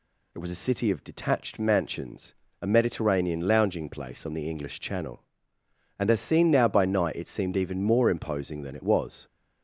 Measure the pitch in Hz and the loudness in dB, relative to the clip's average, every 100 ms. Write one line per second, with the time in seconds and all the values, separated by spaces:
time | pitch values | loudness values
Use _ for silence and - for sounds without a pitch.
0 | _ _ _ - 87 87 - 123 113 87 | _ _ _ -10 -8 -4 -2 0 0 -2
1 | - - - 139 - - 110 101 82 - | -6 -8 -2 -2 -4 -4 2 2 0 -8
2 | 65 52 - _ _ _ 92 110 113 - | -8 -12 -18 _ _ _ 2 2 2 0
3 | 107 95 90 82 87 110 107 85 76 - | 2 2 2 0 2 2 2 0 -8 -8
4 | 65 62 80 78 78 80 71 - - 95 | -10 -8 -6 -4 -4 -6 -8 -8 -6 -4
5 | 73 58 _ _ _ _ _ _ _ - | -6 -10 _ _ _ _ _ _ _ -2
6 | 101 113 - 160 170 139 117 101 95 95 | 2 2 4 4 6 6 6 4 4 2
7 | 85 - 85 - 95 92 90 92 104 120 | 0 -2 -6 -2 0 0 -2 0 2 4
8 | 117 82 - 73 71 76 69 69 92 101 | 4 0 -2 -4 -4 -8 -8 -6 0 2
9 | 62 - - _ _ _ | 0 -10 -14 _ _ _